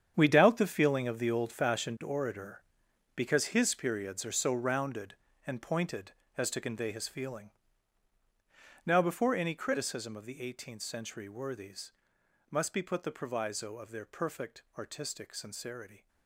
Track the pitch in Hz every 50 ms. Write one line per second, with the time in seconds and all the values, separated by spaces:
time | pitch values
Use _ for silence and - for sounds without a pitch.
0 | _ _ _ - 156 147 143 147 170 233 - - 214 180 - - 151 147 139 131
1 | 127 123 113 113 120 117 117 117 117 113 - - 143 123 117 110 - 127 117 113
2 | - - 143 143 139 120 101 101 95 101 107 - _ _ _ _ _ _ _ _
3 | _ _ _ - 123 - 151 143 - - - 226 247 - - - - 131 113 104
4 | 98 95 95 - - 113 - - - 143 127 120 120 127 127 135 139 139 123 110
5 | 98 95 - _ _ _ _ _ _ - 131 113 - - 165 165 175 170 - 104
6 | 95 - - _ _ _ _ - 127 - - 127 - 123 113 110 117 110 101 113
7 | - - - 139 131 131 123 110 104 104 _ _ _ _ _ _ _ _ _ _
8 | _ _ _ _ _ _ _ _ _ _ _ - - - - - _ 165 170 180
9 | 180 175 165 - 233 247 240 185 170 170 156 - - - 175 139 127 - - 123
10 | 110 117 107 107 104 117 131 - 123 127 127 - - 131 117 107 - - - 117
11 | 113 - - 120 104 101 101 117 135 135 127 110 95 98 95 - - - _ _
12 | _ _ _ _ _ _ _ _ _ _ - 147 165 - - 202 180 - 180 175
13 | - 160 - - 147 123 120 117 110 107 104 - 113 104 107 120 110 107 113 110
14 | 104 _ - - 170 156 - - 123 - _ - _ _ _ - 110 - - -
15 | 147 - - - 107 - - - - 104 101 - - 120 120 123 107 98 104 -
16 | _ _ _ _ _